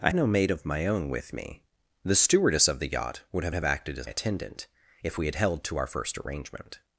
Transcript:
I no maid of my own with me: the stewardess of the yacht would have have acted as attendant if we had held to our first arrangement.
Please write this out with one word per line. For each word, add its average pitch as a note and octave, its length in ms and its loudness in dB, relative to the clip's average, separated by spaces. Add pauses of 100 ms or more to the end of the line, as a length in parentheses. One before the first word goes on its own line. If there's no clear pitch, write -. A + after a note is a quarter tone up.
I - 100 4
no E3 140 4
maid G2 240 4
of E2 120 -2
my D#2 220 -2
own F#2 240 0
with B1 240 -6
me: - 300 -12 (400)
the F#2+ 100 2
stewardess C#3+ 540 6
of C#2+ 100 0
the C#2+ 100 -4
yacht A#1+ 440 -6
would E2+ 140 -2
have E2+ 100 -2
have E2+ 100 -2
acted C#2+ 340 -2
as B1+ 120 -10
attendant - 600 -4 (380)
if E2 120 -4
we D#2+ 100 0
had D2 100 -2
held E2+ 300 0
to D2+ 120 -4
our C2+ 80 0
first - 320 -6
arrangement. - 600 -10 (200)